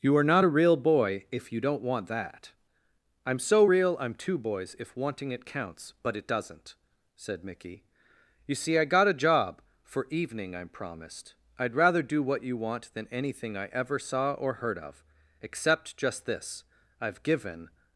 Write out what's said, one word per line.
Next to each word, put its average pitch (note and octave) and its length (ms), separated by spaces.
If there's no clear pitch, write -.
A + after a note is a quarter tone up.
You C#3 160
are D3 60
not F3 220
a D#3 140
real E3 200
boy B2 520
if - 220
you A#2 80
don't C3+ 220
want A#2+ 260
that!" - 460
"I'm B2+ 120
so G#3+ 280
real, F#3 360
I'm A#2+ 140
two F#3 240
boys G#2 400
if - 180
wanting C#3 360
it B2 160
counts, - 560
but A#2 120
it G#2 120
doesn't!" - 480
said F2+ 280
Mickey. F2+ 400
"You C#3+ 80
see D#3+ 240
I D#3+ 80
got F3+ 220
a F#3+ 80
job B2+ 480
for - 280
evening. A2+ 440
I'm F2 140
promised. E2 640
I'd B2 180
rather E3+ 280
do D3 180
what C3 220
you B2 140
want A2+ 360
than A2 140
anything B2 500
I G2 120
ever B2+ 280
saw C3+ 380
or C3 260
heard A2+ 160
of, D2 260
except - 560
just - 300
this. - 360
I've G#2+ 220
given F#2 480